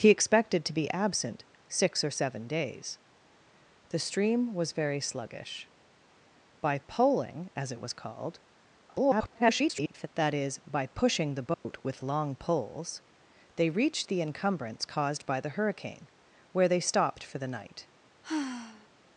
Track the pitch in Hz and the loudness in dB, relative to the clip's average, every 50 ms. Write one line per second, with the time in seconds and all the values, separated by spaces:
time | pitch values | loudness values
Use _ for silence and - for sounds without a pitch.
0 | - 214 196 - - - 220 220 226 - - 170 151 - 151 160 151 - - 180 | 10 10 8 8 6 4 4 4 4 4 0 -2 0 -2 -2 -2 -2 -2 -2 -2
1 | 208 214 170 - - 120 101 - - _ - _ _ _ - - 196 170 - - | -2 -2 -2 -2 -4 -6 -8 -10 -16 _ -20 _ _ _ 0 2 2 2 2 0
2 | - 147 - - 147 131 123 107 113 120 147 165 151 117 - - - - - - | -2 -2 -2 -2 -2 -2 -2 -8 -8 -4 -4 -4 -4 -4 -8 -10 -12 -14 -14 -14
3 | _ _ _ _ _ _ _ _ _ _ _ - - _ - _ _ _ - 160 | _ _ _ _ _ _ _ _ _ _ _ -20 -20 _ -20 _ _ _ -4 -4
4 | - - - 196 202 220 233 240 247 240 214 175 165 156 - - 156 143 143 143 | -4 -2 0 0 2 2 2 2 0 0 0 -2 -2 -2 0 -2 0 0 0 -2
5 | - - - 127 113 - - - - - - - - - _ _ _ _ _ _ | -4 -4 -6 -6 -10 -10 -12 -14 -12 -12 -12 -14 -14 -18 _ _ _ _ _ _
6 | _ _ _ _ _ _ _ - _ _ _ _ - 147 143 139 - - - - | _ _ _ _ _ _ _ -20 _ _ _ _ 0 0 0 0 -4 -6 2 4
7 | 240 277 269 175 123 - - 147 180 185 _ - 139 123 127 117 113 120 - - | 4 6 6 2 0 -2 -6 -10 -10 -8 _ -6 -6 -6 -6 -8 -8 -10 -10 -10
8 | - 110 117 123 117 156 - - _ _ _ _ _ _ _ _ _ - - - | -12 -12 -10 -8 -8 -8 -8 -10 _ _ _ _ _ _ _ _ _ -8 -2 2
9 | 262 277 240 214 - - - - 240 226 226 - 269 320 - - 143 - - - | 4 4 4 4 2 -2 -2 4 4 4 6 4 0 0 0 -2 -4 -4 -4 -10
10 | - 151 _ - 156 151 147 147 139 139 135 - _ - 143 147 135 - _ - | -12 -6 _ 2 2 2 2 0 -2 -2 -4 -8 _ -4 -2 -2 -2 -2 _ 2
11 | 240 247 - - 165 147 139 139 123 - 170 - - - - - - 135 127 - | 2 2 2 2 0 0 -2 -4 -2 -2 -4 -2 -2 -10 -10 -4 -6 -6 -6 -4
12 | 131 131 143 156 151 143 135 - - - 170 147 107 104 - 139 165 - - - | -4 -2 -2 0 0 -2 -4 -4 0 0 2 2 0 -4 -8 -10 -10 -10 -12 -14
13 | - _ - _ - _ - - - - - - 170 165 151 202 262 311 - - | -18 _ -20 _ -20 _ -20 -20 -20 -12 0 0 0 2 2 2 2 2 0 -2
14 | - - 202 175 160 151 143 - - 202 196 151 127 110 113 - - - - 156 | -4 -2 0 0 0 -2 -4 -2 0 0 0 0 -4 -8 -6 -8 -10 -4 -2 0
15 | 143 139 151 - - - 135 131 135 147 135 - 214 214 185 - - 120 107 - | 0 0 -2 -4 -2 -2 -2 -2 -2 -4 -2 0 -2 -2 -2 -4 -10 -12 -12 -12
16 | - - _ _ _ _ - - - _ - 185 185 175 180 175 - - - 208 | -20 -20 _ _ _ _ -20 -20 -20 _ 2 4 4 6 4 2 2 2 2 2
17 | 170 143 - - - - - 139 131 127 127 110 101 87 - - - - _ _ | 2 2 0 -6 -16 -10 -8 -6 -6 -6 -6 -8 -10 -14 -18 -18 -20 -20 _ _
18 | _ _ _ _ - - 311 302 277 262 254 240 233 226 220 214 208 - - _ | _ _ _ _ -8 -4 -2 -2 -2 -4 -6 -10 -12 -14 -18 -20 -20 -20 -20 _
19 | _ _ _ | _ _ _